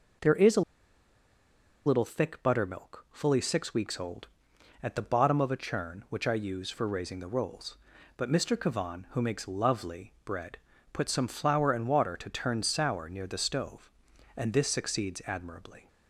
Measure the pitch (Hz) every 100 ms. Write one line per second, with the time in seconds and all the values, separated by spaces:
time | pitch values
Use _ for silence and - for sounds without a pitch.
0 | _ _ 151 151 208 214 170 _ _ _
1 | _ _ _ _ _ _ _ _ 147 123
2 | 110 - 156 - 131 120 95 92 - -
3 | _ - 147 135 - 165 - 120 101 -
4 | 90 - - _ _ _ - - 120 -
5 | 104 120 139 147 135 131 - 110 85 90
6 | - 110 123 113 101 92 95 - 110 95
7 | 90 92 90 123 101 - - - - -
8 | - - 127 165 - 233 180 113 87 90
9 | 98 123 117 107 - 95 120 120 87 87
10 | 101 _ - 95 85 - _ _ _ -
11 | 143 - 123 - 147 147 143 120 117 147
12 | 92 87 - - 131 113 - - 151 98
13 | 80 95 95 95 - 139 95 - - _
14 | _ - - - 113 123 143 - - -
15 | 98 90 - 92 87 85 - - - _